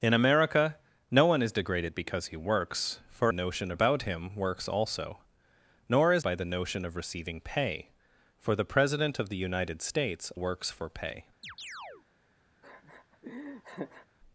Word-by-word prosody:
In 115 0 +5
America 150 +4 +5 0.3
no 140 +6 +8
one 160 -7 +4
is 115 - 0
degraded 90 -5 -2
because - - -4
he 80 - -12
works, 95 +1 -1
for - - +1
notion 90 +1 -3
about 130 +10 +3
him 95 -1 -6
works 95 -2 -3
also; 110 +2 -3 0.7
nor 150 +8 +6
is 175 -2 +3
by 90 - 0
the 95 0 -5
notion 90 +1 -3
of 85 0 -9
receiving 85 -1 -7
pay, - - -3 0.5
for 110 - 0
the 110 - 0
President 145 +3 +2
of 105 - -1
the 100 - -6
United 90 -3 -3
States - - -2
works 90 0 -4
for - - -9
pay. - - -9
100 Hz, 140 wpm, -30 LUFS, 90-130 Hz, 0.7 s, no